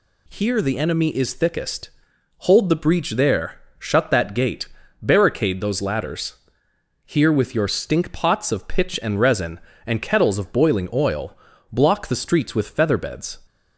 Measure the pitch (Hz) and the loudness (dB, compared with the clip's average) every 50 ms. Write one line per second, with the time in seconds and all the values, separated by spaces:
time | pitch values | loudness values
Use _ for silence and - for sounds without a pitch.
0 | _ _ _ _ _ _ - - 196 233 254 233 165 135 135 110 151 170 170 165 | _ _ _ _ _ _ -6 -4 -2 0 0 0 0 0 0 0 0 0 2 2
1 | 160 160 - 131 131 - - - 160 170 - - - - - - - - _ _ | 0 0 0 -2 -2 -2 -2 -2 -2 -2 0 -4 -6 -6 -10 -12 -14 -18 _ _
2 | _ _ _ _ _ _ _ _ - - 190 240 208 175 170 156 - 151 175 175 | _ _ _ _ _ _ _ _ 2 6 6 6 6 4 0 2 2 2 2 2
3 | - - 120 117 139 147 113 82 80 - - - - _ _ _ - - - 156 | 0 -4 -2 0 2 2 2 0 -2 -6 -12 -18 -20 _ _ _ -6 0 0 0
4 | 160 - 135 123 - 98 101 120 131 117 76 - - - - - - _ _ _ | 2 2 0 0 0 0 -2 -2 -2 -2 -2 -6 -12 -14 -14 -20 -20 _ _ _
5 | - 110 147 202 208 160 - - 113 95 92 95 101 104 101 - 98 98 104 110 | 0 2 4 4 4 2 2 0 -2 -2 -2 -2 -2 -4 -4 -2 -4 -2 -2 -4
6 | 95 67 - - - - - _ _ _ _ _ _ _ _ _ _ _ _ _ | -4 -6 -10 -10 -10 -12 -14 _ _ _ _ _ _ _ _ _ _ _ _ _
7 | _ _ - 147 147 160 151 139 123 - - 113 104 101 - - - - - 165 | _ _ 0 2 4 4 4 2 0 0 0 -2 -2 -2 -2 -6 -2 0 0 0
8 | 175 - - - - 165 190 214 - - - 98 - - - - 180 175 - - | 0 -4 -6 -2 0 0 0 0 -2 -6 -6 -6 -4 0 0 0 0 0 -4 -6
9 | - 110 104 98 117 135 123 95 90 82 82 - - - - _ _ - 117 107 | -4 -2 0 2 2 2 2 2 -2 -8 -8 -12 -18 -20 -20 _ _ -4 -4 -4
10 | - - - 214 180 110 98 104 95 - - 120 151 160 123 98 90 - - 127 | -2 0 2 2 4 2 2 -2 -6 -2 0 2 2 2 2 0 -2 -2 -2 -2
11 | 151 117 78 73 69 - - _ - - - _ _ _ - 123 135 156 202 202 | 0 0 -2 -4 -6 -10 -14 _ -20 -20 -20 _ _ _ 0 2 4 4 4 0
12 | - - 127 - - - 170 170 117 - - 113 101 - _ - 160 160 131 85 | -2 -6 -6 -6 -2 0 0 0 0 0 -2 -4 -4 -2 _ 0 2 2 2 -2
13 | - 71 62 64 - - - - - _ _ _ _ _ _ | -2 -8 -10 -10 -12 -14 -14 -16 -20 _ _ _ _ _ _